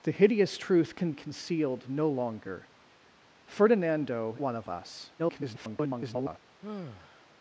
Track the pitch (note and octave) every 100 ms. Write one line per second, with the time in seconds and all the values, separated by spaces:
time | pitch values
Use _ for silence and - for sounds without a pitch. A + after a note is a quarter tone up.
0 | - D3+ G3+ A3+ F#3 - - F3+ D#3 -
1 | F3 C#3+ D#3 C3+ - E3 D3 B2+ A#2+ C#3
2 | D#3 C3+ A#2+ G#2+ F#2+ F2+ - - - -
3 | - _ - - - - G#3+ A3 E3+ D#3
4 | C3+ A#2 A2+ A#2+ C#3 A#2 G2+ F2 - -
5 | - - E3 - C#3 A2 A2+ G#2+ D3 B2
6 | B2 A#2+ A2 E2 - _ G3+ G#3 D#3 G2
7 | F2 - - -